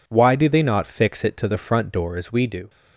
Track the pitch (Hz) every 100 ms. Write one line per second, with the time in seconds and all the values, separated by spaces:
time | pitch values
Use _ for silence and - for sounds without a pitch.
0 | _ 110 120 135 151 156 147 104 - -
1 | 110 - 107 - 104 104 - 117 101 95
2 | 85 87 90 117 123 92 85 _ _